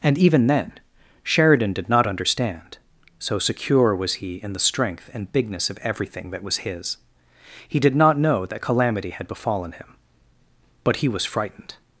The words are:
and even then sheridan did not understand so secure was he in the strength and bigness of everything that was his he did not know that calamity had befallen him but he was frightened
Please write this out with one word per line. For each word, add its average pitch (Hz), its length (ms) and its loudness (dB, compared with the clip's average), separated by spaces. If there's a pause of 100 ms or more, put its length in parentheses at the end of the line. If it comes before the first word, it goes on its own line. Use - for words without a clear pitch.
and 143 140 4
even 156 300 6
then 135 260 0 (500)
sheridan 135 500 4
did 92 160 -6
not 117 180 4
understand 95 720 -4 (420)
so - 180 -4
secure 120 580 2
was 92 200 -2
he 92 260 -10
in 104 120 -8
the 90 60 -8
strength 98 540 -2
and 104 180 -8
bigness 110 380 -2
of 95 140 -8
everything 92 480 -6
that 90 120 -8
was 98 140 -4
his 87 400 -8 (720)
he 151 100 -2
did 135 160 4
not 156 220 6
know 143 280 2
that 110 160 -10
calamity 117 500 0
had 92 160 -10
befallen 92 460 -4
him - 220 -20 (880)
but 120 140 0
he 147 100 0
was 104 160 -2
frightened - 520 -8 (240)